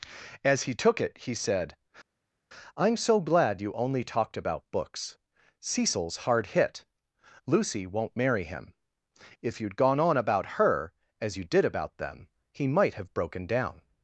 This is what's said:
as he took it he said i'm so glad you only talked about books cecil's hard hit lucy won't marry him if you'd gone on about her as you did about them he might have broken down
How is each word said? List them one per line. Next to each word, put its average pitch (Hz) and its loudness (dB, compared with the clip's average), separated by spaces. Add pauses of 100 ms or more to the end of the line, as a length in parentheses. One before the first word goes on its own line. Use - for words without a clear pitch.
(420)
as 139 4
he 127 -4
took 220 2
it 101 -2
he 123 -8
said 90 -2 (1000)
i'm 214 2
so 214 4
glad 143 2
you 101 -2
only 127 0
talked - -2
about 85 -4
books - -6 (440)
cecil's - -2
hard 117 4
hit - 0 (600)
lucy 127 0
won't 104 -4
marry 120 2
him 76 -10 (680)
if 117 -4
you'd 104 -4
gone 135 4
on 160 4
about 104 0
her 90 2 (280)
as 107 -4
you 92 -6
did 170 2
about 92 -4
them 69 -10 (220)
he 143 -4
might 147 2
have 95 -12
broken 92 -4
down 104 -4 (220)